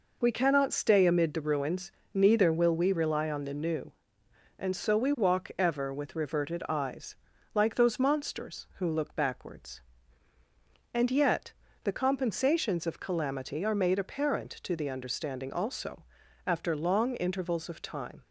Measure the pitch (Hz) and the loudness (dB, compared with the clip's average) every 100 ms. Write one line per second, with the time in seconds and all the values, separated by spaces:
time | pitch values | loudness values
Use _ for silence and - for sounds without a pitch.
0 | _ _ 240 - 269 277 277 - - 202 | _ _ 0 2 4 4 2 0 4 6
1 | 180 175 160 156 151 147 143 185 - _ | 8 6 2 0 0 0 0 -4 -6 _
2 | _ 196 196 220 175 160 170 165 185 175 | _ 2 4 6 4 4 2 4 2 2
3 | 160 151 156 147 139 147 165 160 - _ | 0 0 0 -2 -4 -4 -2 -2 -6 _
4 | _ _ _ _ _ - 190 185 - 214 | _ _ _ _ _ -6 -4 -2 0 2
5 | 269 285 190 185 185 - 175 147 139 139 | 2 2 2 2 -2 -2 -2 0 -4 -4
6 | 147 165 151 156 143 170 - 156 135 143 | -6 -4 -2 -2 -2 -4 -4 -4 -4 -8
7 | - - _ _ _ 208 220 233 240 - | -16 -18 _ _ _ 2 2 4 2 4
8 | 269 302 - - - - - - 175 156 | 2 2 -2 -8 -10 -14 -18 -4 -2 0
9 | 151 - 143 156 - 151 - - - - | -2 0 -2 -2 -12 -14 -16 -18 -20 -20
10 | _ _ _ _ _ _ _ _ _ 240 | _ _ _ _ _ _ _ _ _ 0
11 | 240 262 277 165 - _ - _ - 190 | 2 4 2 2 -4 _ -20 _ -6 0
12 | 262 269 254 - 269 320 - 175 170 - | 0 2 -2 0 0 2 0 -2 -2 -6
13 | - 175 147 135 131 151 208 208 180 185 | -4 -2 -2 -4 -6 -4 -2 0 2 0
14 | 185 - 294 170 - - - 165 143 131 | -2 -4 -2 -2 -4 -12 -6 -4 -2 -4
15 | 123 - 147 131 131 - 220 - - - | -6 -6 -4 -4 -4 -4 -4 -6 -10 -12
16 | - - - _ - 170 180 151 170 196 | -18 -20 -20 _ -4 -2 -2 -2 0 0
17 | 247 262 180 185 175 170 - 165 - 147 | 0 -2 -2 -2 -2 -2 -4 -12 -8 -8
18 | 131 143 _ | -8 -12 _